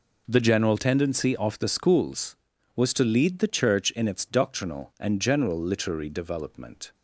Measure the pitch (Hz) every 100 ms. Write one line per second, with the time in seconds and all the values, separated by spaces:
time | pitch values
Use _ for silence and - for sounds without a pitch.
0 | _ _ - 120 113 110 110 107 131 135
1 | 143 127 131 123 107 - 107 - 175 170
2 | 73 67 - - _ _ _ - 123 -
3 | 120 113 170 185 214 - 120 101 - -
4 | 110 92 - 120 135 - 95 71 69 _
5 | 104 101 113 143 117 82 85 95 - 80
6 | 76 85 85 82 73 - 60 55 - _